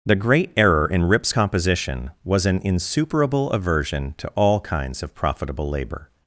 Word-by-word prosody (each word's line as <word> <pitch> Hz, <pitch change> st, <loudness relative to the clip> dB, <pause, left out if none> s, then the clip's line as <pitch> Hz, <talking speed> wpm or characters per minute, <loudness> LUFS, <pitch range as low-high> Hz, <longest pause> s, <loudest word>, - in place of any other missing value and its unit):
The 105 Hz, -, +4 dB
great 125 Hz, -, +2 dB
error 85 Hz, -8 st, +5 dB
in 90 Hz, -2 st, +1 dB
Rip's 110 Hz, +6 st, +3 dB
composition 90 Hz, -, 0 dB
was 95 Hz, +1 st, +1 dB
an 95 Hz, -1 st, +1 dB
insuperable 140 Hz, -, 0 dB
aversion 75 Hz, -8 st, -2 dB
to -, -, -8 dB
all 105 Hz, 0 st, +4 dB
kinds 70 Hz, -8 st, -6 dB
of -, -, -11 dB
profitable 75 Hz, -1 st, -4 dB
labor. 70 Hz, -3 st, -8 dB
95 Hz, 155 wpm, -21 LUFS, 75-105 Hz, -, error